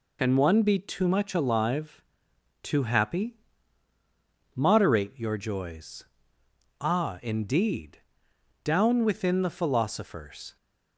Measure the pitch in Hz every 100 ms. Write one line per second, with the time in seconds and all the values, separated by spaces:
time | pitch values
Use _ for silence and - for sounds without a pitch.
0 | _ _ 127 131 143 214 208 196 - -
1 | 180 190 208 180 135 113 110 143 156 -
2 | _ _ _ _ _ _ - 147 117 120
3 | 110 170 233 - _ _ _ _ _ _
4 | _ _ _ _ _ 127 151 220 190 110
5 | 101 - 113 107 110 98 87 80 - -
6 | - _ _ _ _ _ _ _ 151 180
7 | 147 90 117 110 101 143 220 120 76 -
8 | _ _ _ _ _ _ - 165 226 240
9 | 220 - 185 185 185 - 160 123 107 -
10 | - 82 73 - - _ _ _ _